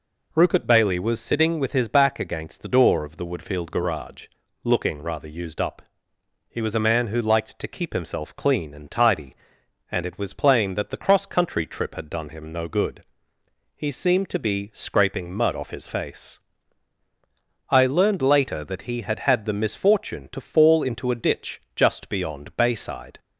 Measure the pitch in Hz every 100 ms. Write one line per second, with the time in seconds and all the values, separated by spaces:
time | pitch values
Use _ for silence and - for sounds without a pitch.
0 | _ _ _ - 175 175 113 117 104 90
1 | 104 117 - 147 160 165 135 135 117 139
2 | 139 - 92 82 80 - 98 123 120 85
3 | 76 80 87 87 - 92 85 90 87 78
4 | 64 - - _ _ _ 117 120 98 73
5 | 78 78 78 80 85 78 85 - _ _
6 | _ _ _ _ _ 120 110 110 110 117
7 | 117 117 107 110 - - - - 175 95
8 | 85 80 78 - 139 120 78 73 76 -
9 | 120 85 69 _ _ _ _ _ _ 92
10 | 87 - 101 - 143 123 98 95 - -
11 | - 196 - - 175 - 82 - 82 78
12 | 78 82 76 80 78 82 82 104 90 67
13 | _ _ _ _ _ _ _ _ 147 -
14 | 180 185 196 160 113 101 101 - - 107
15 | 98 98 87 98 113 71 69 71 - 107
16 | 76 - - - _ _ _ _ _ _
17 | _ _ _ _ _ _ _ 135 131 147
18 | 208 190 131 147 139 78 76 95 - 120
19 | 110 113 - 120 107 101 107 - 196 208
20 | - 78 67 - - - 156 160 131 117
21 | 123 120 160 - - - _ - 120 -
22 | - 98 85 71 73 - 120 117 - 65
23 | 64 - _